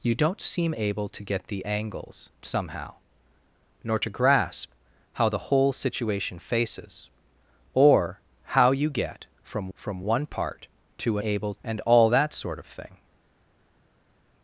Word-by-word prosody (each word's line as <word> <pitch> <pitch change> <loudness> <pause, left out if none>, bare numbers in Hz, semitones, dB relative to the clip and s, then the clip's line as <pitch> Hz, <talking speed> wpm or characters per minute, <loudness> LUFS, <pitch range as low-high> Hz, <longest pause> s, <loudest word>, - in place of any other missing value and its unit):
You 120 -1 +2
don't 155 - +1
seem 170 -2 0
able 105 -1 -2
to 105 - -10
get 100 -1 -4
the 100 -3 -5
angles, 105 +1 -5
somehow, - - -4 0.9
nor - - 0
to - - -1
grasp - - +3 0.4
how 115 -2 +3
the 105 +1 -5
whole 135 0 +5
situation 110 -9 -2
faces, 115 +4 -3 0.7
or 145 +2 +6 0.2
how 125 - +5
you 140 +3 +1
get 140 - -5 0.2
from 95 -3 -6
from 95 -3 -7
one 115 +9 0
part - - -6 0.3
to 110 -3 0
able, 105 -1 -2
and 110 -1 -5
all 115 -1 +7
that 135 +6 +3
sort - - -3
of - - -17
thing. - - -15
110 Hz, 135 wpm, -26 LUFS, 105-135 Hz, 0.9 s, all